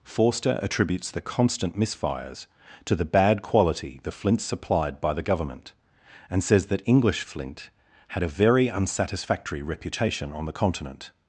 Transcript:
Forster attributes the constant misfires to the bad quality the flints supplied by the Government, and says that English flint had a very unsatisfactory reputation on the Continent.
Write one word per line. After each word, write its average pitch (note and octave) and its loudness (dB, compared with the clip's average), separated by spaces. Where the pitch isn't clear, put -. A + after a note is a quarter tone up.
Forster A#2+ 0
attributes F#2 -2
the E2+ -6
constant G2 -2
misfires C2 -4
to G#2 2
the E2+ 0
bad G2 4
quality D#2 0
the - -6
flints G#2+ 0
supplied D#2 -2
by D2+ -2
the D#2 -4
Government, D2+ -4
and F#2+ 0
says F#2+ 4
that G2 -2
English A#2+ 4
flint - -12
had F2 -2
a E2+ -2
very A#2 4
unsatisfactory F#2 -2
reputation D2+ -4
on D#2 -6
the D#2+ -6
Continent. - -2